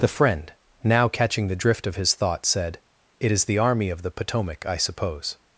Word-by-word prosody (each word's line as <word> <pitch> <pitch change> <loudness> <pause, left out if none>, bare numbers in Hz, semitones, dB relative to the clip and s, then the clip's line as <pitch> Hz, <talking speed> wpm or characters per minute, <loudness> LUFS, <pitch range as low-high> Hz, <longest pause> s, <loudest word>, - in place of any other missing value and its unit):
The - - +6
friend, 75 +1 +1 0.3
now 115 +2 +5
catching 110 -2 0
the 95 - -3
drift 110 +5 +1
of 100 -4 -4
his 95 -2 +4
thought, - - -1
said, 85 -4 +1 0.4
"It 115 - +1
is 105 -3 +4
the 105 - -1
Army 110 -3 +2
of 85 -1 -7
the 90 - -6
Potomac, 100 -9 -5
I - - -3
suppose." 75 - -3
100 Hz, 205 wpm, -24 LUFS, 90-115 Hz, 0.4 s, The